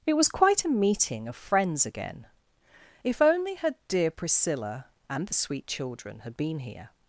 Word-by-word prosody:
It 315 - +3
was 310 0 +5
quite 395 0 +4
a 335 - -1
meeting 200 - +1
of 120 - -10
friends 185 -7 +2
again. - - -10 0.8
If 250 +2 -3
only 360 +5 +4
her 320 -5 -2
dear 175 -4 +1
Priscilla, 135 -8 -1 0.2
and 145 +7 -5
the 205 - -7
sweet 140 -2 -2
children, 120 -5 -8
had 115 +2 -14
been 155 +3 -4
here! 120 -6 -13
165 Hz, 170 wpm, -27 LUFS, -, 0.8 s, was